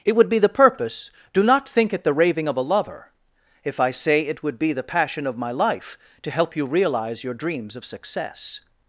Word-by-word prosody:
It 210 Hz, -, +2 dB
would 230 Hz, 0 st, +6 dB
be 225 Hz, -1 st, +3 dB
the 205 Hz, -1 st, +5 dB
purpose 415 Hz, -, +3 dB, 0.2 s
do 195 Hz, -, +4 dB
not 270 Hz, +4 st, +4 dB
think 225 Hz, -3 st, +2 dB
it 185 Hz, -1 st, -4 dB
the -, -, +2 dB
raving 165 Hz, 0 st, +2 dB
of 145 Hz, -, -2 dB
a -, -, +1 dB
lover 130 Hz, -, -2 dB, 0.5 s
if 140 Hz, -, -6 dB
I 125 Hz, 0 st, +3 dB
say 150 Hz, +4 st, +4 dB
it 155 Hz, +2 st, -6 dB
would 150 Hz, -5 st, -5 dB
be 155 Hz, +3 st, 0 dB
the 130 Hz, -2 st, -5 dB
passion 155 Hz, -4 st, -1 dB
of 125 Hz, -3 st, -5 dB
my 120 Hz, -1 st, -5 dB
life -, -, -2 dB, 0.3 s
to -, -, -6 dB
help 165 Hz, 0 st, -1 dB
you 150 Hz, -2 st, -2 dB
realize 115 Hz, -, -1 dB
your 125 Hz, -1 st, -6 dB
dreams 120 Hz, -5 st, -6 dB
of 125 Hz, -, -11 dB
success." 430 Hz, 0 st, -5 dB
160 Hz, 225 wpm, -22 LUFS, 130-220 Hz, 0.5 s, would